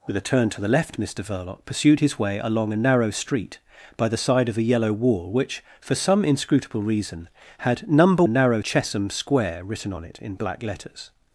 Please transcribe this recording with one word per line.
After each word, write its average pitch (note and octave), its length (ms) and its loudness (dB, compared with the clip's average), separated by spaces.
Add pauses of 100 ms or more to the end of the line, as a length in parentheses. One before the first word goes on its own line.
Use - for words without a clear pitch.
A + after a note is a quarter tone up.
With G#2 100 -4
a F#2 40 -2
turn A#2+ 300 2
to - 100 -10
the G2+ 60 -2
left C#3 300 0
Mister G#2 240 -6
Verloc F#2 440 -8
pursued D3 340 2
his D3 180 0
way G2+ 220 -2
along A2 340 -2
a G#2+ 40 -2
narrow A#2+ 340 2
street - 480 -6 (380)
by A2+ 100 2
the A2 100 0
side B2+ 320 2
of G#2+ 80 -4
a A#2 60 0
yellow A2+ 280 2
wall G#2 400 0
which, B2+ 320 -2 (160)
for - 140 -4
some G3 320 2
inscrutable C3+ 560 0
reason, G2+ 480 -4 (300)
had - 280 -2
number F3 400 6
narrow A#2+ 340 4
Chesham G2+ 460 -2
Square F#2 560 -2
written G#2 300 -8
on E2 100 -10
it - 180 -18
in G#2 120 -10
black F#2 280 -6
letters. - 500 -12 (240)